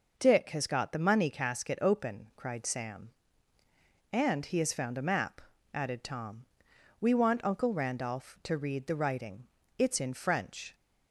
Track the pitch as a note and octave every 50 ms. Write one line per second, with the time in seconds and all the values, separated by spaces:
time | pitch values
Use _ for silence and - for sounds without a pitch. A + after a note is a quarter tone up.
0 | _ _ _ _ - C4 A#3 E3+ - - - D#3 C#3 - D#3 C3 A#2 - - D#3
1 | E3 F#3+ G#3+ A3 F3 C#3+ - - C3+ B2 B2 - - - C#3+ - - F#3+ G#3 G3+
2 | - A#2+ G2+ G2+ G#2 G#2+ _ - - C3 A#2+ A#2 - - - B2+ A2+ A2 G2+ F#2+
3 | G#2 A#2 _ _ _ _ _ _ _ _ _ _ _ _ _ _ _ _ _ _
4 | _ _ - A3+ D4 C#4 E3 C#3+ C#3+ - - E3+ D#3+ D#3 - - C3+ A#2+ B2 C3
5 | C3 E3+ G3 E3 A2+ - _ - - - _ _ _ _ - C#3+ C#3 B2+ B2 A#2+
6 | - - C#3+ A#2+ A2+ G#2+ G#2 A2+ B2+ _ _ _ _ _ _ - - - _ _
7 | - A#3 B3 A#3+ A#3 A3+ A#3 A#3+ - G3+ G3 - - A#3+ G#3+ D#3+ C3+ B2+ B2+ B2
8 | C3 A#2+ B2 C3 - - - _ _ - E3 D3 C#3+ C#3+ C#3 C#3 C3+ - E3 D3
9 | D3+ C#3 C3 B2 A#2+ G#2+ F#2 G#2 B2+ _ _ _ _ _ _ - B3+ B3+ - -
10 | C3+ B2+ B2+ - - F#3 E3+ C3 F#2+ - - - - - - _ _ _ _ _
11 | _ _